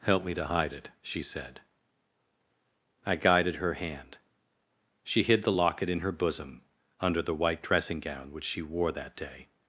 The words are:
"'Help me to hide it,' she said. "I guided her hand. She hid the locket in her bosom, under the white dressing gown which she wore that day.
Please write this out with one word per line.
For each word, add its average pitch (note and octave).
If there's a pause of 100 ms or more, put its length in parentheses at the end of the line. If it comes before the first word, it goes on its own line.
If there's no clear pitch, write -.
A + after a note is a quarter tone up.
"'Help F#2+
me F2+
to E2
hide E2
it,' - (140)
she -
said. C#2 (1400)
"I F#2+
guided F2+
her E2
hand. D#2+ (880)
She -
hid A2
the A2
locket F2
in F2
her F#2
bosom, D#2 (400)
under E2+
the D#2+
white E2
dressing E2+
gown C#2
which D2+
she -
wore E2
that C#2
day. C2+ (200)